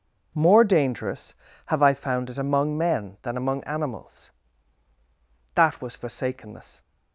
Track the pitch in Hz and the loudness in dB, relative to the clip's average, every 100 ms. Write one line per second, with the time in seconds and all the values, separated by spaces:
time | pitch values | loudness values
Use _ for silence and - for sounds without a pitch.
0 | _ _ _ 156 165 214 214 175 135 120 | _ _ _ 0 6 6 6 4 2 -2
1 | 104 117 - - _ - - 147 143 139 | -4 -4 -8 -10 _ -20 -4 4 4 2
2 | 135 127 127 123 139 143 147 151 170 131 | -2 -2 -2 -4 0 0 0 0 0 0
3 | 101 104 123 123 131 135 - 156 147 104 | -4 -10 -6 -4 -2 -4 -6 -4 -4 -6
4 | - - - _ _ _ _ _ _ _ | -12 -16 -16 _ _ _ _ _ _ _
5 | _ _ _ _ _ - 160 - 123 - | _ _ _ _ _ 2 2 2 -8 -8
6 | 120 - 131 127 107 101 - - _ _ | -4 -2 -2 -6 -14 -14 -12 -14 _ _
7 | _ | _